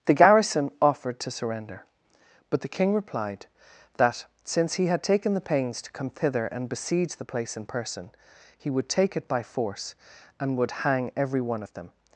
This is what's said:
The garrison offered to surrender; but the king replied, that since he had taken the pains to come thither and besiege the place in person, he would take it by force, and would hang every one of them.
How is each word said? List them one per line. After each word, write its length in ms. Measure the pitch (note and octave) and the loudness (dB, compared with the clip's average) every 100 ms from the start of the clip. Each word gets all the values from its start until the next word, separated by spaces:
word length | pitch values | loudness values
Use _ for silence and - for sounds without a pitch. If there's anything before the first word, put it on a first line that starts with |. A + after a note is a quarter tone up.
The 100 | - | 4
garrison 560 | D3 F3+ G#3+ G#3+ D#3 D3 - | 8 10 8 4 -2 -2 2
offered 380 | D3 C#3 B2+ B2 | 2 2 -8 -8
to 100 | - | -8
surrender; 560 | - A#2+ A2 G#2+ F#2+ - _ _ _ _ _ _ | -6 -6 -6 -10 -14 -16 _ _ _ _ _ _
but 120 | C#3+ | -4
the 120 | C#3+ | -4
king 220 | - F#3+ | 0 2
replied, 500 | G#3 G3+ A#2+ G#2 G2 - _ - - _ - | 2 -2 -6 -6 -8 -16 _ -20 -20 _ 4
that 300 | A#2+ - - _ | 4 4 -16 _
since 300 | - E3+ E3 | -4 0 0
he 100 | - | 0
had 180 | F3+ E3+ | 0 0
taken 300 | - G3+ G#3 | 2 2 2
the 80 | G3 | -2
pains 400 | - D3 B2 A#2 | 0 0 0 -6
to 100 | - | -12
come 180 | - C3+ | -8 -8
thither 380 | - D3+ B2+ A2+ | -2 -2 0 -4
and 220 | B2 B2 | -6 -6
besiege 480 | B2+ - F3 F3 - | -6 -2 0 0 -6
the 100 | C3 | -6
place 300 | B2 A#2 A2+ | -6 -6 -8
in 80 | |
person, 460 | G#2 A#2+ A2+ - F2+ _ - - - _ | -6 -6 -6 -10 -12 _ -20 -20 -20 _
he 120 | D3 | -2
would 180 | C3 B2+ | -2 -2
take 300 | - F#3+ D#3+ | -2 -2 -4
it 100 | - | -4
by 160 | B2+ | -4
force, 520 | A2+ - A2 G2 - - - - - _ | -4 -4 -4 -6 -14 -16 -20 -20 -20 _
and 180 | C3+ B2+ | -4 0
would 300 | A#2+ - D3 | -2 0 0
hang 240 | C3 B2 - | 0 -2 -4
every 240 | C3+ C3 | -2 -2
one 220 | A#2+ A2+ | -2 -6
of 120 | G2+ | -8
them. 200 | - F2 _ _ | -14 -16 _ _